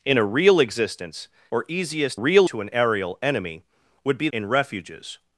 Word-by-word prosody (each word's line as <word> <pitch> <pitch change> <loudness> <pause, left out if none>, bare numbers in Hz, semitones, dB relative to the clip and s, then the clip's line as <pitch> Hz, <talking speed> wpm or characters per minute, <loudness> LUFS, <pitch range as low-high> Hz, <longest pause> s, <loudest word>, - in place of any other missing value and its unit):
In 135 -1 +2
a 110 - +4
real 170 - +5
existence, 105 -6 -2 0.3
or - - -2
easiest 155 -6 -4
real 195 -1 +5
to 120 -11 -3
an 105 0 -8
aerial 110 -6 0
enemy, 95 - -3 0.4
would 140 0 -1
be 155 - -1
in 110 -3 -5
refuges. 130 - -4
130 Hz, 165 wpm, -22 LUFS, 105-155 Hz, 0.4 s, real